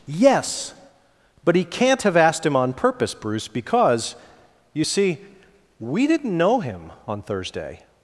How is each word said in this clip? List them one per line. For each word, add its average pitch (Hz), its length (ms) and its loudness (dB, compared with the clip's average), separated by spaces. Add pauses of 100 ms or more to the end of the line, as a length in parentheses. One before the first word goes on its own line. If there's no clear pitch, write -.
'Yes, 180 680 0 (680)
but 170 120 2
he 185 80 4
can't 254 400 0
have 180 140 2
asked 160 280 4
him 147 100 2
on 127 180 2
purpose, 247 400 -2
Bruce, 107 340 -6
because, 131 680 0 (580)
you 151 120 0
see, 185 340 0 (600)
we 147 280 -2
didn't 294 300 0
know 202 240 2
him 90 320 -10 (140)
on 104 160 -6
Thursday.' 90 600 -8 (220)